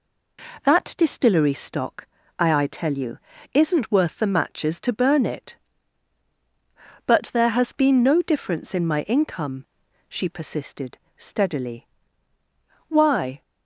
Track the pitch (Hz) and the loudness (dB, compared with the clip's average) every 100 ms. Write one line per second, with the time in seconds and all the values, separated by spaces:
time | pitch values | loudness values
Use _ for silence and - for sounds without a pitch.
0 | _ _ _ _ - - - 320 - - | _ _ _ _ -20 -4 2 2 0 -2
1 | 320 - 240 180 147 135 - 147 127 - | 0 2 4 4 2 0 -4 -4 -6 -8
2 | - _ _ - 165 151 143 - 160 139 | -20 _ _ -2 2 2 0 -2 -4 -2
3 | 123 - _ - - 285 311 339 220 196 | -6 -8 _ -20 -2 0 2 0 2 2
4 | 175 - 208 185 - - 156 170 - 220 | 2 0 0 0 -2 -4 -4 -2 -4 0
5 | 254 294 185 127 - - _ _ _ _ | 2 2 0 -4 -12 -20 _ _ _ _
6 | _ _ _ _ _ _ _ _ - - | _ _ _ _ _ _ _ _ -20 -12
7 | - 233 - 240 233 226 254 - 269 262 | 0 0 2 0 2 2 -2 2 4 4
8 | 247 330 - 302 - 170 - 185 165 151 | 4 2 2 -2 -2 -4 -2 -2 0 0
9 | - 262 302 - 147 135 - _ _ _ | 0 0 0 -4 -6 -6 -14 _ _ _
10 | _ - 175 - 151 156 - - 131 - | _ -6 -6 -6 -6 -6 -6 -10 -10 -10
11 | _ _ - - 196 143 123 117 _ _ | _ _ -6 -2 -2 -2 -6 -10 _ _
12 | _ _ _ _ _ _ _ _ _ 311 | _ _ _ _ _ _ _ _ _ 2
13 | 311 233 131 139 _ _ | 2 2 -2 -8 _ _